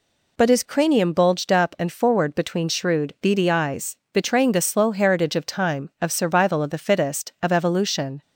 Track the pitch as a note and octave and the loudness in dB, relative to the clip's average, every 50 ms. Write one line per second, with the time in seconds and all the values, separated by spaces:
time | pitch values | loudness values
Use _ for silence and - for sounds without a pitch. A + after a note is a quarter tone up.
0 | _ _ _ _ _ _ _ - A#3 A#3 B3 A#3+ - - - C#4 D4+ D#4+ D4+ A#3 | _ _ _ _ _ _ _ 0 4 4 4 2 2 -2 0 0 2 4 4 4
1 | F#3 F3 D#3+ F3+ F3+ F3+ F#3 - - - G3 F3+ F3 - - - F3 F3 - - | 2 2 2 4 4 4 2 0 0 0 2 2 2 0 -2 -6 -6 -6 -4 0
2 | - A#3+ A#3 G3+ D#3 D3 - - E3 - - F3 E3 D#3+ - - - F3+ E3 D#3 | 0 2 2 2 0 0 -2 -4 -4 -2 -4 -4 -2 -2 -4 -2 -2 0 0 0
3 | D3 C#3+ - _ - G3 G3+ G3 F3+ F3 E3+ E3+ D#3 C#3+ C3+ D#3 - - - _ | -2 -4 -6 _ 0 0 2 2 2 2 2 0 0 -2 -4 -8 -10 -12 -12 _
4 | _ _ _ G3 F3+ - - B3 C4+ B3+ G3+ F3+ - - - G#3 G#3+ A3+ G#3 F#3+ | _ _ _ -4 -2 0 0 2 2 2 2 0 -2 0 0 0 0 0 0 0
5 | G#3 G3 F#3 E3+ E3+ D3+ - E3+ D3+ - - - F#3+ F3 D3 C#3 C#3 - _ _ | 2 2 2 2 0 -2 -2 -4 -6 -6 -6 -4 -4 -2 -4 -6 -8 -12 _ _
6 | F3 E3 - - F#3+ E3 F3 F3+ F#3+ G3 F3 D3+ D3+ C#3+ E3 D3+ - - G3+ F#3 | -6 -4 -2 -2 -2 0 2 2 2 2 0 -2 -2 -4 -6 -8 -2 -2 0 0
7 | D3+ C#3 C#3+ - - - _ _ - F3 F3+ E3+ E3 F3 F3 F3+ G#3 - - - | 0 -2 -4 -8 -10 -12 _ _ -2 0 0 0 0 0 0 0 -2 -2 -4 -6
8 | C#3+ C3+ C3+ C#3+ _ _ _ | -6 -8 -10 -14 _ _ _